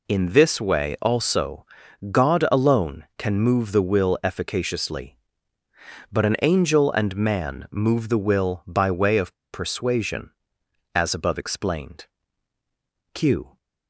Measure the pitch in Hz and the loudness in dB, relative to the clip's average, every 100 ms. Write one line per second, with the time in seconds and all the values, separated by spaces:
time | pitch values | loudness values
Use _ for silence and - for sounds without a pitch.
0 | - 101 90 110 160 - 101 80 73 - | -2 -2 4 4 4 2 -2 0 -2 -2
1 | 117 120 - 95 69 69 _ - - - | -2 0 0 -2 -2 -8 _ -20 -20 -14
2 | 101 110 135 170 156 135 139 127 80 80 | -2 2 4 2 2 4 4 4 2 -6
3 | - - 113 101 117 123 110 104 92 101 | -16 -8 -2 2 2 2 2 0 2 2
4 | 95 90 92 - 87 95 85 85 - 73 | 2 0 -2 -4 -6 -4 -4 -6 -6 -8
5 | 67 _ _ _ _ _ _ _ - - | -10 _ _ _ _ _ _ _ -20 -20
6 | - 107 104 - 147 185 160 151 143 - | -4 0 2 2 2 4 4 4 2 0
7 | 104 92 107 101 76 67 - - 107 117 | -2 0 -2 0 -4 -8 -10 -2 0 0
8 | 110 113 98 98 92 90 - 87 95 90 | 0 -2 2 2 0 -4 -4 0 0 2
9 | 101 107 90 _ _ - 90 - 123 123 | 2 2 -2 _ _ -10 -8 -4 -2 -2
10 | 101 58 - _ _ _ _ _ _ 85 | -4 -8 -12 _ _ _ _ _ _ -2
11 | 82 87 87 76 - - 98 80 69 71 | -2 -2 -2 -2 -8 -6 -4 -6 -10 -18
12 | - _ _ _ _ _ _ _ _ _ | -20 _ _ _ _ _ _ _ _ _
13 | _ - 151 87 - _ _ _ | _ -2 0 0 -4 _ _ _